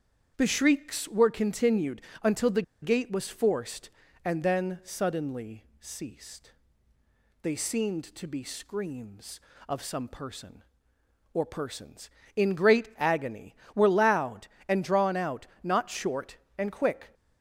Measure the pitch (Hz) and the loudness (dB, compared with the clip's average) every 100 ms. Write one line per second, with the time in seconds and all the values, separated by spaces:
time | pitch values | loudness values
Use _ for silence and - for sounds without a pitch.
0 | _ _ _ - 254 - 285 285 - - | _ _ _ -2 0 4 4 4 -2 -10
1 | - 208 226 214 214 - 240 220 143 - | -6 4 4 4 -2 2 2 4 0 -4
2 | - - 214 208 240 202 190 _ 156 233 | -14 -2 -2 2 2 0 -4 _ 0 0
3 | 240 190 - - 226 143 117 - - _ | 0 -6 -6 0 2 2 -4 -14 -16 _
4 | _ _ 180 165 175 185 185 185 - - | _ _ -4 0 2 2 0 -6 -12 -2
5 | 185 170 147 127 110 110 _ _ - - | -2 -2 -4 -6 -10 -14 _ _ -16 -12
6 | 120 - - - - _ _ _ _ _ | -12 -14 -20 -20 -20 _ _ _ _ _
7 | _ _ _ _ 170 147 - 233 214 175 | _ _ _ _ -6 -4 -4 -2 -2 -2
8 | - - 165 139 123 - - 202 185 127 | -8 -14 -8 -8 -8 -14 -8 -8 -6 -8
9 | 110 98 - - _ - - 139 - 147 | -12 -16 -18 -18 _ -20 -8 -8 -6 -8
10 | 120 - 135 - 98 - _ _ _ _ | -8 -10 -12 -12 -18 -20 _ _ _ _
11 | _ _ _ 170 160 170 135 - 78 - | _ _ _ -4 -4 -6 -8 -10 -16 -20
12 | - _ - - 196 170 202 226 226 - | -20 _ -8 0 2 6 6 6 4 -2
13 | 151 165 135 107 92 _ - - 208 185 | 2 2 -2 -8 -16 _ -8 4 4 6
14 | 220 196 127 107 - _ - 196 165 196 | 6 4 0 -8 -20 _ -2 -2 2 2
15 | 196 185 170 123 - _ 175 190 - - | 2 0 -2 -6 -10 _ 0 0 0 -4
16 | 180 135 - - _ - 202 - 262 - | -2 -4 -8 -20 _ -6 -6 0 0 0
17 | - _ _ _ | -12 _ _ _